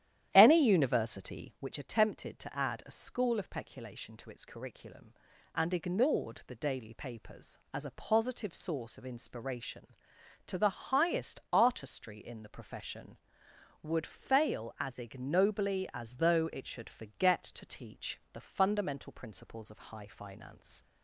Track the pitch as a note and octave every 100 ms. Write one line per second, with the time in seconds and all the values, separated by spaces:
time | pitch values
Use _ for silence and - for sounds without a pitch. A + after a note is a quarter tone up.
0 | _ _ _ F#3+ A#3 E4+ C4 F3+ C3 B2
1 | A2+ - - F#2+ G#2+ _ C3+ - - -
2 | G#3+ - A2 - - C#3 C3+ A2+ - -
3 | - - B3 A3+ - - - - A2+ -
4 | - A2 A#2 G#2 - A#2 B2 - G2+ -
5 | A2 _ _ - _ - E3 F3 F3 F#3
6 | C#4+ G#3+ B2+ A#2 - A#2+ D3 C3+ A2+ A2+
7 | C#3 A#2 - - - - _ C#3+ C#3 -
8 | - A3 A3+ B3 G3 - - D3 A2+ -
9 | B2+ A#2+ - A#2+ B2+ B2 - G2+ - -
10 | _ - - - - F3+ G3+ - - C4+
11 | F4 C#4 - - _ F3+ A#3+ - - -
12 | - G#2+ - A2+ A2 - - A2 - A2
13 | G#2 G#2 _ _ - - - _ D3+ D#3+
14 | D3+ - - C4+ D#4 B2+ A2+ - C#3 B2+
15 | A#2 B2+ C3 E3+ G3+ G#3 G3+ F#3+ F#3 B2
16 | A#2 B2 E3 E3+ D#3+ C#3 - - A2 -
17 | G#2+ _ F3+ F3+ - - - - A2+ -
18 | - - _ A#2+ - - G3 G#3 F3+ C#3
19 | - - A#2 - - A2+ A2 G#2+ - A2
20 | G#2 - G#2 G2 G#2 G2+ - - _ _